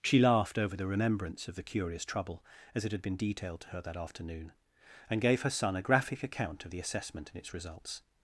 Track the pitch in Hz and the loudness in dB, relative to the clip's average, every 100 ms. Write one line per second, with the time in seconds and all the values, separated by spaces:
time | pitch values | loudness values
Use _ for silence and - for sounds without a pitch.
0 | - 135 123 117 101 - 104 95 95 98 | 6 8 10 8 4 0 0 0 0 2
1 | 113 107 87 82 - 90 - 110 87 85 | 2 2 -2 -6 -10 -10 -4 -2 -2 -4
2 | - 104 90 85 - - - 117 107 104 | -4 -4 -4 -8 -14 -20 -6 -4 -2 -4
3 | 101 92 104 101 92 85 - 92 85 85 | -4 -2 -2 -2 -6 -8 -10 -8 -8 -6
4 | 82 - 82 80 82 _ _ _ - - | -8 -8 -8 -8 -10 _ _ _ -20 -20
5 | - 110 120 127 135 - 107 92 95 131 | -2 2 4 4 2 0 0 0 4 4
6 | - 135 139 - 95 80 85 87 - 107 | 4 -6 -6 -4 -4 -4 -8 -8 -4 -6
7 | - 78 73 - - 87 85 82 - - | -6 -10 -10 -12 -10 -10 -10 -12 -12 -12
8 | _ _ | _ _